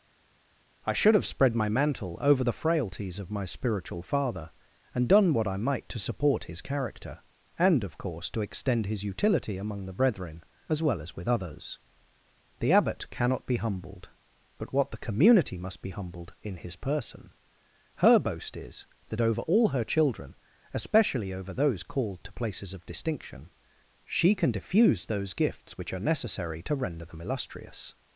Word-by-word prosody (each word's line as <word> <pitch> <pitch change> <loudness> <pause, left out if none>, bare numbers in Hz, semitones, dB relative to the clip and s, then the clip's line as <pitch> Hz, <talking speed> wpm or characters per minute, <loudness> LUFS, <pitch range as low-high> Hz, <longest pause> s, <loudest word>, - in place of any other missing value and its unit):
I - - 0
should 215 +1 +6
have 210 - +4
spread 130 -4 +3
my 110 -2 +1
mantle 120 - -1
over 140 -2 +5
the 120 -1 +1
frailties 105 - -2
of 95 -1 -9
my 100 -2 -3
spiritual 90 -1 -1
father, 100 - -2 0.4
and 125 -1 +1
done 200 -4 +7
what 115 -5 +1
I 95 -1 -2
might 125 +6 -2
to 120 - -4
support 140 +8 +2
his 80 +1 -4
character, 140 -3 -6 0.4
and, 170 - +4
of 85 -3 -9
course, 85 -1 -5
to 110 - -3
extend 115 +1 +1
his 105 -1 -3
utility 105 - 0
among 100 -1 -6
the 95 - -8
brethren, 90 -8 -1 0.3
as 155 0 +1
well 130 - +1
as 80 +3 -10
with 85 - -7
others. 95 -11 -2 0.8
The - - +2
Abbot - - +2
cannot 125 +1 0
be 125 -2 0
humbled, 95 -4 -6 0.5
but - - -8
what 140 0 +2
the - - -9
community 155 - +5
must 95 +1 -6
be 95 - -6
humbled 90 -2 -9
in 100 -3 -7
his 90 +1 -6
person. 140 +4 -4 0.6
Her - - +7
boast - - -4
is, - - -10 0.2
that 110 - -5
over 115 0 +2
all 215 +6 +4
her 125 - -1
children, 120 - 0 0.4
especially 130 - +3
over 95 0 -7
those 130 - +1
called 100 -4 -4
to 100 - -11
places 100 -4 -4
of 90 -2 -13
distinction, 90 - -3 0.5
she 180 +5 +4
can 180 - +1
diffuse 115 - +3
those 100 -4 -1
gifts - - -2
which - - -4
are 95 - -5
necessary 95 - 0
to 150 - -1
render 85 - -4
them 80 0 -14
illustrious." 125 +9 -5
110 Hz, 170 wpm, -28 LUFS, 95-135 Hz, 0.8 s, done